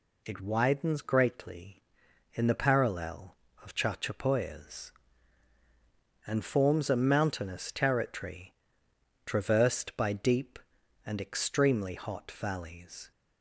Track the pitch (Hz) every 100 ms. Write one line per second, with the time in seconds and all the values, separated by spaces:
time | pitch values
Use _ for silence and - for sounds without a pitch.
0 | _ _ - 101 98 110 127 143 165 151
1 | - 131 123 - - 87 95 - _ _
2 | _ _ _ - 117 117 143 135 123 87
3 | 82 82 92 _ _ _ - - 110 98
4 | - - 131 135 82 76 - - - _
5 | _ _ _ _ _ _ _ _ _ _
6 | _ _ - 110 - 143 139 156 143 123
7 | 131 143 156 - 98 90 - - 139 123
8 | 110 - 87 87 90 _ _ _ _ _
9 | _ _ - 107 95 110 123 - - -
10 | 107 101 127 123 - - _ _ _ _
11 | - 104 98 - - - 139 117 95 87
12 | - 95 - - 104 95 82 85 87 -
13 | - _ _ _